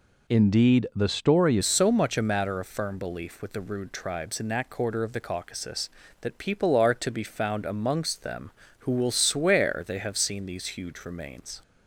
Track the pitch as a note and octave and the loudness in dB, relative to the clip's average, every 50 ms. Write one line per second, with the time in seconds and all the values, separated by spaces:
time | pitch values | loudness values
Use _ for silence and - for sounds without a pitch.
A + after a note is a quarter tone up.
0 | _ _ _ _ _ _ A#2+ A2+ G#2+ G2 F#2+ A2+ A#2+ B2 B2+ B2+ A#2+ - _ G2+ | _ _ _ _ _ _ 6 6 6 8 8 6 8 8 6 6 4 0 _ 0
1 | G#2 G2 - - - C#3+ D3+ F3 F3+ D#3+ B2 G2+ F2+ - - - F#3 G#3 A#3+ A3+ | 0 0 0 2 4 4 6 6 4 4 4 2 2 0 2 2 4 4 4 2
2 | D#3+ C3 - - A2 G#2+ G#2 G2+ G2 G2 G2 F#2 F#2 - - - G#2+ G2+ G2 F#2 | 0 0 0 -2 0 0 0 0 0 -2 -4 -6 -8 -8 -6 -6 -6 -6 -6 -6
3 | G2 F2+ F2 E2+ E2+ E2+ - - - F#2+ - G#2 F2+ F2+ G#2 G2 G2 E2+ - - | -8 -6 -6 -8 -10 -10 -12 -12 -14 -10 -8 -10 -8 -6 -8 -8 -8 -10 -12 -10
4 | - F#2+ F2+ E2+ D#2+ G#2+ - - A2+ A2 A2 A#2+ B2+ _ - - B2 A#2 A2 A2+ | -8 -6 -6 -6 -6 -8 -8 -6 -4 -2 -2 -4 -4 _ -4 -4 -2 -2 0 -2
5 | A2+ A2 A#2+ A#2 - - F2+ F2 F2 - - - - - - - - - - - | -4 -4 -6 -10 -6 -6 -6 -6 -6 -10 -12 -10 -10 -8 -6 -8 -8 -8 -10 -20
6 | - - _ _ - - - _ - G3 G3+ - - F3+ C#3 A#2 A2+ A#2 A#2+ - | -20 -20 _ _ -10 -10 -10 _ -6 -6 -2 0 2 4 6 6 6 6 4 2
7 | - B2+ A#2 A#2 G#2+ - - - A2 G#2 G#2+ G#2+ G2 E2+ G#2 G#2 G#2+ B2 D3 E3 | -2 -6 -4 -6 -8 -8 -6 -4 -2 -2 -2 -4 -4 -4 -4 -2 -2 0 0 0
8 | D#3+ - - - - - A#1+ A#1+ C2+ - _ _ - - _ _ - C3 B2 B2 | -2 -4 -8 -6 -8 -10 -10 -10 -12 -16 _ _ -20 -20 _ _ -4 -2 0 0
9 | B2 B2 - - - - - C#3+ D3+ F#3 G3+ D#3+ G#2 - - - F2 - F#2 G2 | 0 0 2 2 2 2 2 2 2 4 4 4 4 2 0 -4 -6 -6 -8 -6
10 | - G#2+ F#2+ - - - G2+ G2+ G2 F#2 F2+ F#2 - - - - F#2 F2 D#2+ - | -6 -6 -2 -2 -2 -2 -2 -6 -6 -8 -8 -8 -8 -10 -8 -8 -10 -10 -10 -12
11 | - F2 F2 E2+ D#2 C#2 B1+ B1 - - - - - _ _ _ _ | -12 -12 -10 -10 -10 -10 -12 -16 -14 -16 -16 -16 -18 _ _ _ _